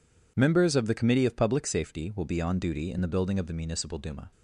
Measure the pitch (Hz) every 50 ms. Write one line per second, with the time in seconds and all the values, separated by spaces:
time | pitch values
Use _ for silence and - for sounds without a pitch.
0 | _ _ _ _ _ _ _ 113 127 156 165 175 180 170 139 139 113 107 113 -
1 | 117 117 123 131 127 117 - - 120 107 123 147 - - - 87 78 - _ -
2 | 78 95 107 98 85 - 87 85 82 85 92 90 90 87 78 73 78 92 - 90
3 | 90 82 82 92 92 92 98 98 87 80 82 82 80 80 82 - - 78 82 76
4 | - 80 71 - - - _ _